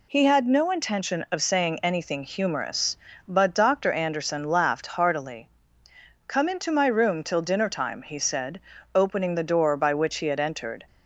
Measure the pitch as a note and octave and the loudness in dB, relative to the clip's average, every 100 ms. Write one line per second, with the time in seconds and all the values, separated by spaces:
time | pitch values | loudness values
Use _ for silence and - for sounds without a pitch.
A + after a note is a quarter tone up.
0 | _ C#4+ C#4 C#4 B3 C4+ E4+ F4+ - G#3 | _ 4 6 6 4 2 2 -2 -2 -4
1 | F#3 E3+ - - - F#3 F3 D#3+ F3+ F3+ | -2 -4 -4 -4 0 2 0 0 -2 -2
2 | - C#3 C3+ - F#3+ D3 G2+ - - - | -4 -8 -8 -4 -2 -2 -4 -4 -4 -6
3 | - - - F#3 F#3+ F#3+ A3 C#4+ E3+ D3+ | -16 -20 -2 2 2 4 2 2 -2 0
4 | D#3+ D#3 - D3 D3 F3 D#3 A#2+ - - | -2 -4 -6 -6 0 2 2 0 -6 0
5 | F3 D#3 C3+ A#2 - _ _ _ _ - | 0 0 -6 -14 -18 _ _ _ _ -20
6 | - _ - C4+ D#4 F#4 E4+ D4+ C#4 A3 | -20 _ -4 -2 0 -2 -2 2 2 2
7 | A#3 D#3+ D3+ E3+ E3 G3 G#3+ D3+ B2 G#2+ | 2 0 -2 -2 0 0 0 -2 -6 -6
8 | - D3 - C#3+ B2+ F3+ - - - F#3+ | -12 -6 -4 -4 -6 -10 -18 -20 -2 2
9 | G3 G3+ F#3 E3+ D#3+ E3+ D#3 C#3+ D3 D3 | 2 0 -2 -2 0 2 2 2 2 2
10 | D#3+ - D#3 C#3+ D3+ D#3+ A2+ A#2 - _ | -2 -2 -4 -2 -4 -4 -10 -12 -16 _